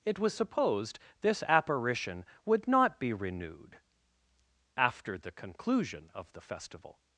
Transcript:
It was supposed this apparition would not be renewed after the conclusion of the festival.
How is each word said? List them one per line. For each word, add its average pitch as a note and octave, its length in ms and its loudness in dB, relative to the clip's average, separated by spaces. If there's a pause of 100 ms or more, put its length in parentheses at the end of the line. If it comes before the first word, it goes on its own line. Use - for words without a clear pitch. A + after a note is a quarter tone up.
It G#3 160 -2
was G#3+ 140 0
supposed C#3 640 0 (220)
this G#3+ 260 2
apparition B2 760 2 (200)
would A3 220 2
not B3+ 320 4
be A#2+ 140 -2
renewed F2+ 640 -8 (1000)
after A#2+ 400 -2
the F2 140 -10
conclusion G2 840 -4
of F#2 180 -12
the F2 100 -16
festival. - 580 -14 (180)